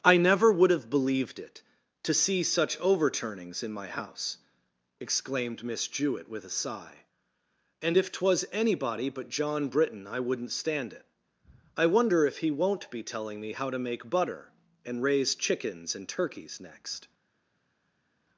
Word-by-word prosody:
"I 180 0 +10
never 195 +6 +7
would 185 -2 +6
have 135 -10 0
believed 130 -2 +1
it - - -14 0.4
to 160 - 0
see 185 +5 +4
such 170 - +2
overturnings 115 - 0
in 115 -3 -6
my 100 -2 -8
house!" - - -6 0.6
exclaimed 120 -4 -2
Miss 120 -1 -2
Jewett, 145 -1 -2
with 110 -3 -9
a 95 - -5
sigh; - - -6 0.8
"and 165 +3 +2
if 190 0 +4
'twas 185 -2 +2
anybody 135 - 0
but 130 -1 -10
John 150 -1 -1
Britton 125 -8 0
I 125 +5 -5
wouldn't 125 -1 -3
stand 145 -9 -2
it. - - -19 0.7
I 165 +1 +5
wonder 175 -8 +5
if - - -7
he 160 -1 0
won't 185 +6 -1
be 115 -2 -7
telling 110 -2 -7
me 110 0 -7
how 135 0 -4
to 130 - -3
make 120 -1 -5
butter 180 +6 -2 0.3
and 120 0 -5
raise 140 -1 +3
chickens 85 -1 -2
and 95 -1 -12
turkeys - - -5
next!" - - -10
135 Hz, 155 wpm, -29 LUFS, 115-165 Hz, 0.8 s, I